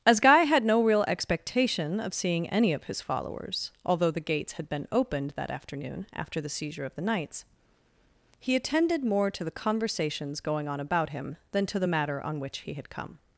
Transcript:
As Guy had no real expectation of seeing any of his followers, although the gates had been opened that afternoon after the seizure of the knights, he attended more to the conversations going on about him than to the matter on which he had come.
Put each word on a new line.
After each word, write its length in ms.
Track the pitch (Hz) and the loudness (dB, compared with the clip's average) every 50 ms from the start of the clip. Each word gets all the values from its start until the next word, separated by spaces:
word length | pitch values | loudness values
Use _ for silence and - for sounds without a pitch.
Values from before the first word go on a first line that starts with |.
| _ | _
As 160 | 220 233 214 | 6 6 8
Guy 260 | - 262 285 330 339 | 8 8 10 8 8
had 200 | 285 311 277 220 | 6 4 4 4
no 160 | 220 220 233 | 4 4 4
real 240 | 226 220 214 208 202 | 6 6 4 4 4
expectation 920 | - 185 - - - 170 160 - - - 247 262 240 - - 160 147 175 220 | 2 0 -2 0 -2 -2 -2 -2 -2 0 0 2 2 0 -2 -2 -2 -2 -2
of 160 | 226 190 - | -4 -4 -6
seeing 340 | - - 180 170 170 170 - | -2 -2 0 0 0 -2 0
any 240 | - 208 240 196 151 | 2 2 4 4 2
of 120 | - - | 0 -4
his 160 | - - - | -6 -8 -8
followers, 720 | - - 135 - 67 - - - - - - - - - _ _ _ | -4 -4 -4 -2 -2 -6 -8 -8 -8 -6 -6 -6 -8 -8 _ _ _
although 240 | - 180 165 175 165 | 0 2 2 2 0
the 100 | 156 170 | 0 -2
gates 340 | 156 - 156 147 - - - | -4 -2 -2 -2 -2 -6 -8
had 140 | - 156 | -10 -8
been 200 | - 151 147 - - | -6 -6 -6 -4 0
opened 420 | - 240 262 - - 139 139 143 - | 0 0 0 0 -2 -4 -4 -4 -6
that 160 | - - - | -6 -6 -6
afternoon 560 | 131 143 - - - 139 131 127 135 160 196 - - | -6 -8 -8 -10 -10 -10 -8 -8 -8 -10 -12 -10 -8
after 260 | - 156 - - 160 | -10 -8 -6 -6 -6
the 80 | 143 147 | -6 -6
seizure 360 | - - 156 147 151 165 139 | -8 -8 -8 -8 -8 -8 -10
of 100 | 131 _ | -8 _
the 80 | - 165 | -6 -4
knights, 420 | 214 226 190 147 - - - - _ _ _ _ _ _ _ _ _ _ _ _ _ _ _ _ _ _ _ | -2 -2 -2 -4 -6 -12 -16 -16 _ _ _ _ _ _ _ _ _ _ _ _ _ _ _ _ _ _ _
he 160 | - 254 254 | -2 0 0
attended 480 | 262 262 - 285 320 339 330 339 311 262 | 0 0 0 2 2 4 4 2 0 0
more 260 | 226 202 202 202 196 | 0 2 2 2 0
to 140 | - - 170 | -2 -4 -6
the 80 | 160 | -6
conversations 880 | _ - - 214 214 226 220 220 - - 160 151 - - 151 143 147 - | _ -4 -2 -2 0 0 -2 -2 -2 -2 -2 -2 -4 -4 -6 -6 -8 -6
going 280 | - 156 151 151 147 | -4 -2 -2 -2 -2
on 120 | 147 143 143 | -4 -6 -6
about 320 | 143 147 180 170 156 139 | -4 0 0 0 0 0
him 260 | 147 131 139 139 156 - _ _ | -4 -8 -8 -8 -10 -12 _ _
than 160 | - 196 202 | -2 -2 -2
to 100 | 190 - | 0 -2
the 100 | 196 185 | -2 0
matter 360 | 180 165 156 147 147 143 139 | 2 2 0 0 0 -4 -4
on 180 | - 156 156 147 | -4 -6 -6 -4
which 200 | 135 135 - - | -6 -8 -8 -10
he 160 | - - 143 | -10 -8 -10
had 140 | 143 - - | -10 -10 -10
come. 300 | - - - - 170 - _ _ _ | -10 -10 -10 -10 -14 -20 _ _ _